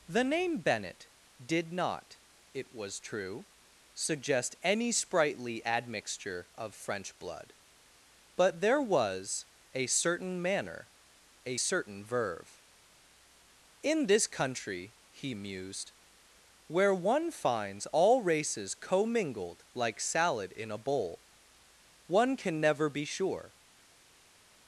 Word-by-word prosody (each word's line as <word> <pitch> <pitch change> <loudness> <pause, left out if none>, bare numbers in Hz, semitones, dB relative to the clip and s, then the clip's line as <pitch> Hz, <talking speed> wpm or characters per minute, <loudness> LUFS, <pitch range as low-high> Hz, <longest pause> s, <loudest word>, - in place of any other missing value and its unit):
The 225 +9 +3
name 325 +5 +1
Bennett - - -1 0.3
did 165 +5 0
not, 175 -2 -3 0.4
it - - -9
was 100 0 -7
true, - - -8 0.5
suggest 125 -5 0
any 220 +7 +3
sprightly 125 - +1
admixture 115 -6 -3
of - - -9
French - - -7
blood; - - -12 0.8
but 180 -1 +4
there 250 +8 +5
was 95 - +1 0.3
a 130 -1 -1
certain 175 +6 +2
manner, 185 +1 -2 0.5
a 125 -1 -4
certain 100 -3 0
verve" 120 +3 -4 1.2
In 300 0 +2
this 210 0 +6
country," 115 -6 -4
he 135 -5 -7
mused," 95 -1 -8 0.7
where 190 +6 +5
one 230 - +2
finds 100 - -2
all 200 - +6
races 150 - +1
commingled 185 - -1
like - - -1
salad - - +2
in 110 -1 -8
a 105 - -6
bowl 135 +6 -2 0.9
one 235 +10 +5
can 180 -9 -3
never 155 0 +4
be 145 +1 -3
sure." 385 - -3
155 Hz, 110 wpm, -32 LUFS, -, 1.2 s, this